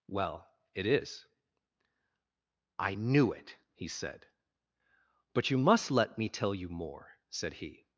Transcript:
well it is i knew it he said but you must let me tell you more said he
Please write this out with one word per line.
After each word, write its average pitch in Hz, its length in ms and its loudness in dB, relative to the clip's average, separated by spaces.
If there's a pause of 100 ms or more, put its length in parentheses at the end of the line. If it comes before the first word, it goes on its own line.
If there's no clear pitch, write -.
well 87 420 -4 (240)
it 95 120 -6
is - 400 0 (1500)
i 98 180 -2
knew 113 400 4
it - 240 -14 (160)
he 87 140 -10
said - 400 -10 (1040)
but - 180 0
you 135 60 2
must 170 340 4
let 120 260 2
me 110 120 -2
tell 101 260 -2
you 90 140 -8
more 82 440 -10 (160)
said - 260 -8
he - 320 -14 (120)